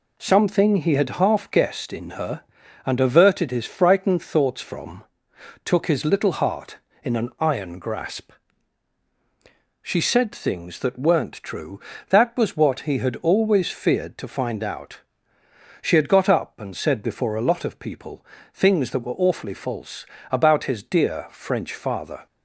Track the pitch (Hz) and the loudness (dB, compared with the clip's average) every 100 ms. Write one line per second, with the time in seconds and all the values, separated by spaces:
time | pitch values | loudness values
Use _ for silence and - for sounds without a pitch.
0 | _ _ - 190 208 - 214 196 156 139 | _ _ 2 4 4 4 4 4 2 0
1 | 127 104 196 214 - 175 135 - - 82 | 0 2 2 2 2 0 0 -4 -12 -10
2 | 87 - 95 156 _ _ - - - 127 | -10 -8 -6 -8 _ _ -20 -10 -4 0
3 | 131 135 196 185 147 123 - - 175 190 | 4 6 6 4 -4 -4 -6 2 4 4
4 | 190 175 - 156 135 123 - 78 71 90 | 2 0 0 2 2 -2 -12 -12 -12 -14
5 | - _ _ _ - - - 175 - 139 | -20 _ _ _ -20 -16 0 0 2 -2
6 | 151 190 196 143 131 78 - - _ _ | 0 0 0 0 -2 -2 -12 -20 _ _
7 | 131 117 120 _ 160 120 90 87 113 104 | -2 -2 -2 _ 0 0 -6 -8 -8 -6
8 | 67 - _ _ _ _ _ _ _ _ | -8 -12 _ _ _ _ _ _ _ _
9 | _ _ _ _ _ _ _ _ - 175 | _ _ _ _ _ _ _ _ -4 -2
10 | - 240 226 - 127 90 85 - 127 - | 0 0 0 -4 -4 -4 -8 -6 -6 -2
11 | 143 170 98 - - 98 80 98 - - | 0 0 -2 -10 -12 -10 -10 -14 -16 -20
12 | - 196 233 - 220 - 151 127 - 135 | 2 4 4 0 -2 2 2 2 -2 0
13 | 127 123 165 208 214 202 175 - 180 117 | -2 -2 0 2 2 0 0 -2 0 0
14 | 80 - 123 - 120 110 107 76 71 - | -2 -12 -10 -6 -4 -4 -6 -8 -12 -20
15 | _ _ _ _ _ _ - - - 160 | _ _ _ _ _ _ -20 -14 2 2
16 | 139 190 185 170 - - 98 95 156 123 | 6 4 6 2 2 -12 -12 -4 -2 0
17 | 107 - 117 107 123 175 120 - - - | -2 -4 -4 0 0 -2 -4 -8 -10 -10
18 | 80 73 _ - - _ 196 185 123 131 | -12 -14 _ -20 -20 _ 2 2 0 -4
19 | 123 123 185 - 104 95 - 101 69 - | -6 0 0 0 -8 -8 -8 -8 -10 -18
20 | - - - 127 156 151 - 113 - 170 | -18 -20 -4 2 4 4 0 -6 0 2
21 | 120 78 - - - 120 92 - 135 110 | 2 -2 -10 -16 -4 -4 -4 -6 -4 -4
22 | 78 73 - _ | -6 -14 -16 _